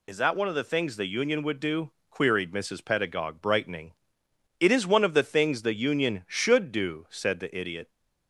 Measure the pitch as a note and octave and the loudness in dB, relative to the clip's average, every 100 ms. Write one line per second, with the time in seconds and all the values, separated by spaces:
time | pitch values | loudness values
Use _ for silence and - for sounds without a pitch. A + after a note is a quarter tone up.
0 | - G2 C#3 F3 G3+ D3+ A#2 E3 E3 G#2+ | -14 -2 0 0 -2 -2 -2 -2 -2 -4
1 | F#2+ G#2+ C#3+ D3+ D3+ C#3+ D3+ D#3 D#3 _ | -4 -2 -2 -2 -4 -4 -4 -4 -6 _
2 | _ - C3+ G#2+ F2+ G2 - F2+ - G#2+ | _ 0 4 4 2 -4 -4 -8 -2 0
3 | F#2+ F2+ D#2+ D#2+ G#2 G#2+ G2+ E2+ D#2+ _ | 0 -2 -6 -4 0 0 0 -12 -14 _
4 | _ _ _ _ _ _ F3 B3+ F#3 G#3 | _ _ _ _ _ _ 4 4 4 4
5 | G3+ D3+ C#3 D#3 D#3 B2 A2+ G#2+ C3 D3 | 6 2 2 2 2 0 -2 -2 -2 0
6 | C3 G2 - - - B3 E3 G#2+ F#2 D#2 | 0 -2 -8 -4 4 4 2 -2 -2 -4
7 | - - G2+ F2+ F#2 F#2+ F2+ E2 - _ | -14 -4 -2 -2 -6 -8 -8 -10 -14 _
8 | _ _ | _ _